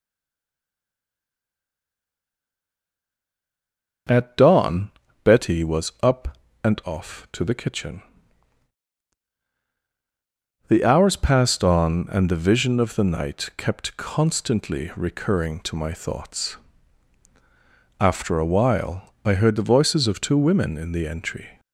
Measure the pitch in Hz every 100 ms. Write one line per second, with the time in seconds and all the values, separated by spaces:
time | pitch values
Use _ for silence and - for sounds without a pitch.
0 | _ _ _ _ _ _ _ _ _ _
1 | _ _ _ _ _ _ _ _ _ _
2 | _ _ _ _ _ _ _ _ _ _
3 | _ _ _ _ _ _ _ _ _ _
4 | - 123 120 - 139 180 - 87 101 _
5 | _ _ 107 107 - 85 80 80 - _
6 | 123 127 - - _ _ 113 107 90 78
7 | - - - - 87 - - - - 90
8 | - _ _ _ _ _ _ _ _ _
9 | _ _ _ _ _ _ _ _ _ _
10 | _ _ _ _ _ _ _ 113 110 147
11 | 196 - - 131 120 - 92 85 82 85
12 | - 101 90 87 87 117 123 123 113 -
13 | 98 80 73 - - - - - - -
14 | - - 160 - - 110 - 71 80 -
15 | 87 - - 92 82 78 - 82 78 82
16 | - - - - - - _ _ _ _
17 | _ _ _ _ _ _ _ _ _ _
18 | 95 - - 82 82 92 127 98 - 92
19 | - _ 107 95 113 107 104 127 151 160
20 | 120 95 - 143 143 190 98 76 82 85
21 | 78 80 - - - _ _